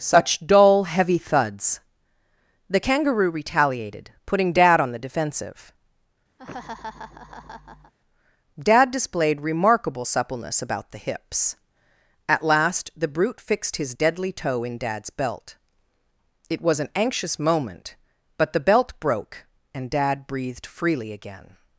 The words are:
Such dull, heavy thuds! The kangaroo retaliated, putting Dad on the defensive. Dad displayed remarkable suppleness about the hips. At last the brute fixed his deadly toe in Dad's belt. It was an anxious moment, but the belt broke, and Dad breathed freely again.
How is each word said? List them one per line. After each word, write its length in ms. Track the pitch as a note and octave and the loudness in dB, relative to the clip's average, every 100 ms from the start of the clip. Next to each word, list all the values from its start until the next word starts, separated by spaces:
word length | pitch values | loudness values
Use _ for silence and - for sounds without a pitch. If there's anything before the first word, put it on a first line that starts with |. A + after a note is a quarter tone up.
Such 460 | - G3 - - D#3 | 6 4 4 -6 4
dull, 380 | G3+ G3+ G3 | 8 8 6
heavy 340 | F3+ E3+ F3+ F3 | 2 0 2 0
thuds! 600 | - D3 A2 G2+ - - _ _ _ _ _ _ _ _ _ | 2 0 0 -2 -4 -4 _ _ _ _ _ _ _ _ _
The 120 | F#3 | -2
kangaroo 500 | - C4+ D4 A3 F3+ | 0 0 2 2 0
retaliated, 800 | E3 D3 D#3+ D3 B2 G#2+ G2+ - _ | -2 -2 2 2 0 -8 -12 -18 _
putting 260 | - G3 F#3 | -4 0 2
Dad 300 | E3+ F3+ E3 | 6 8 6
on 120 | C3 | 4
the 120 | A#2 | -4
defensive. 680 | C3 E3 D3+ - F#2+ - - _ _ _ _ _ _ _ C4 B3+ A#3+ A3 A3 - - - - - - A3+ - - _ _ _ _ _ _ _ - | -6 -4 -4 -4 -10 -14 -20 _ _ _ _ _ _ _ -16 -14 -14 -14 -14 -14 -20 -20 -20 -20 -20 -20 -20 -20 _ _ _ _ _ _ _ -4
Dad 320 | C#3+ A3+ C4+ | 4 4 4
displayed 520 | - - F3 D#3 D3 | 0 -6 0 0 0
remarkable 600 | D3+ E3 G3 A#3 E3 C3+ | -2 2 2 2 0 -6
suppleness 600 | B2 C3 B2 B2 E2+ - | -4 -4 -4 -8 -6 -8
about 280 | A#2 G#2 - | -4 -6 -8
the 60 | G#2 | -10
hips. 600 | - A2+ _ - - - _ _ _ _ _ _ - | -8 -8 _ -6 -6 -8 _ _ _ _ _ _ 0
At 160 | D#3 | 0
last 460 | D#3 D#3 D#3+ F3+ - - | 4 2 2 -2 -10 -6
the 100 | D#3 | -6
brute 320 | C#3 A3 - | 0 -2 -2
fixed 380 | - G#3 - - | -4 -4 -4 -6
his 160 | C#3 | -8
deadly 400 | B2 D#3 E3+ F#3+ | 0 0 0 -8
toe 320 | - D3+ B2+ | -4 -4 -4
in 160 | A#2+ A#2+ | -4 -6
Dad's 320 | A#2+ G#2+ - | -6 -8 -10
belt. 460 | - C3 G2 - - _ _ _ _ _ _ _ _ _ | -4 -4 -6 -14 -20 _ _ _ _ _ _ _ _ _
It 120 | - | -2
was 180 | D#3+ D3+ | 0 -2
an 120 | D3 | -4
anxious 460 | F#3+ A#3 - F3 - | -2 -4 -4 -6 -2
moment, 560 | D3 E3 A#2+ F2 - - _ _ _ - | 0 0 -2 -12 -20 -20 _ _ _ -4
but 140 | D#3 | -2
the 80 | E3 | 0
belt 320 | C#3+ A3+ B3+ - | 2 2 2 -4
broke, 440 | D3+ A2 - - _ _ _ | -2 -2 -6 -20 _ _ _
and 160 | C#3 B2+ | -12 -6
Dad 380 | C#3+ C#3 C#3 C3+ | -2 -2 -2 -6
breathed 380 | C3+ B2+ A#2+ - | -8 -8 -10 -18
freely 440 | - E3+ D3 A2 | -4 -2 -2 -6
again. 460 | G#2 G2+ F#2+ - F#2 _ | -12 -14 -18 -20 _ _